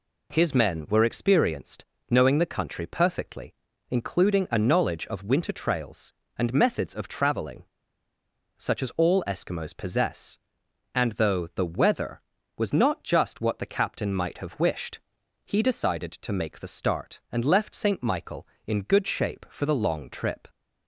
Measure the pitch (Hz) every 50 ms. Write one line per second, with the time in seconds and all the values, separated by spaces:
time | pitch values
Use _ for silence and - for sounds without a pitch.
0 | _ _ _ _ _ _ - 160 170 156 135 127 113 98 85 80 76 - 107 110
1 | 113 117 - - - 196 196 170 117 87 78 71 - - - - - _ _ _
2 | _ _ 120 127 127 131 139 151 175 - - - 87 71 - - - - - -
3 | 175 185 - - 85 _ - - 62 - _ _ _ _ _ _ _ _ 131 123
4 | 117 - - 170 185 208 190 196 185 - 120 110 107 120 151 185 160 95 85 80
5 | - - 104 92 98 98 127 165 175 - 220 - - - 95 82 73 - - -
6 | - - _ _ _ _ _ - 117 117 120 143 220 254 - - 95 - - 107
7 | 107 - - - 143 143 139 104 80 73 60 - - _ _ _ _ _ _ _
8 | _ _ _ _ _ _ _ _ _ _ _ _ - - 113 - 131 123 - -
9 | 165 170 185 196 - - 95 - - - 92 82 80 78 - - - 90 90 120
10 | 120 87 - - - - - _ _ _ _ _ _ _ _ _ _ _ _ 127
11 | 123 120 104 - 113 104 98 90 85 85 _ - 92 85 85 98 151 208 202 -
12 | 87 - - - _ _ _ _ _ _ _ - 117 - - 160 226 285 302 _
13 | _ - 170 165 123 - - - 113 113 - - - - - - 113 101 _ -
14 | 110 101 98 95 90 85 - - - 87 - - 165 170 - - - - - -
15 | _ _ _ _ _ _ _ _ _ - - 208 220 262 240 - - 98 87 82
16 | 87 85 - - - - 104 92 85 80 - - - - - - - 117 90 76
17 | - _ - - _ _ - 117 117 135 170 208 214 - - - - 202 196 -
18 | - 117 92 87 - - 78 71 - _ _ _ _ - 110 104 98 - 196 202
19 | 190 - - - 120 90 - - - _ - - 147 143 151 123 104 87 80 78
20 | 69 - - - - 107 - - - - _ _ _ _ _ _ _